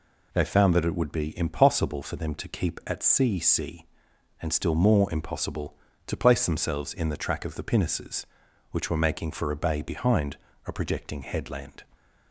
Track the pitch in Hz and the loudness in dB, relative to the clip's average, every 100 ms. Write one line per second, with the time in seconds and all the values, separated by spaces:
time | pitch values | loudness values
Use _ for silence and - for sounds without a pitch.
0 | _ _ _ - 80 101 98 87 82 85 | _ _ _ 0 2 6 6 6 2 0
1 | 78 78 76 82 82 - 139 - 76 71 | -2 -2 -4 -2 -4 4 4 4 -2 -4
2 | - 76 80 78 - - 90 - - 87 | -6 -4 -4 -6 -10 -4 -4 -4 -6 0
3 | - - 127 95 - - 73 82 - _ | 2 4 4 2 2 0 -2 -10 -20 _
4 | _ _ _ _ 80 - 92 80 101 104 | _ _ _ _ -4 0 2 4 6 6
5 | 98 80 - 78 - 73 76 _ _ _ | 4 0 -4 -6 -4 -4 -8 _ _ _
6 | - - 123 120 - 76 - 73 73 - | -10 2 4 4 2 0 0 -2 -4 -4
7 | 80 76 - 78 - - - 113 85 - | -4 -2 -4 -4 -4 -8 0 0 2 -2
8 | - - - _ _ _ _ 85 - 80 | -6 -8 -8 _ _ _ _ -6 -2 0
9 | 80 78 80 - 73 76 85 76 - 76 | 0 0 -6 -4 -4 -2 -2 -2 -4 -2
10 | 127 101 71 - _ _ - - 85 78 | 0 2 0 -8 _ _ -10 -6 -4 -4
11 | - 73 69 82 71 71 67 - - _ | -4 -10 -4 -6 -6 -10 -12 -18 -20 _
12 | _ _ _ | _ _ _